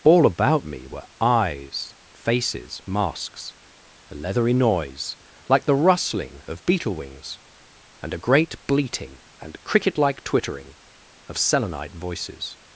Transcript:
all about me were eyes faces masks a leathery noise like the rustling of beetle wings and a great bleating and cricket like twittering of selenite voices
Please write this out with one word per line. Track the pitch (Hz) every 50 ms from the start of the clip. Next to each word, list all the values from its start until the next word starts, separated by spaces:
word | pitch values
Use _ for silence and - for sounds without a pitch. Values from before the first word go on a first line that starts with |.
| -
all | 156 170 180 143
about | 113 85 - 104 127 156 147 -
me | 78 71 64 64
were | 65 - 69 - - - -
eyes | 110 120 123 117 104 87 73 69 69 69 - - - - - - - -
faces | - - - 113 120 123 120 - - 65 60 - - - -
masks | - 95 104 101 80 69 - - - - - - - - - - - - - - - - - - -
a | -
leathery | 73 76 90 101 120 117 120 123
noise | 127 131 117 98 85 76 69 67 - - - - - - - - - -
like | - 131 139 -
the | - 139
rustling | 139 151 185 180 175 - - - 101 71 65 69 69 -
of | - 82 87 -
beetle | - 190 175 - - 90
wings | 78 71 67 69 69 - - - - - - - - - - - - - - - -
and | - 78
a | 85 85 -
great | 117 131 151 165 - - - -
bleating | - 139 143 143 127 - - 71 67 67 - - - - -
and | - 78 78 - -
cricket | - - - - 190 - -
like | 143 139 139 - -
twittering | - - 123 - - 73 69 67 69 69 - - - - - - - - - -
of | - -
selenite | - - - - 139 113 95 82 71 73 78 85
voices | 82 87 90 87 - - - - - - - - - - - -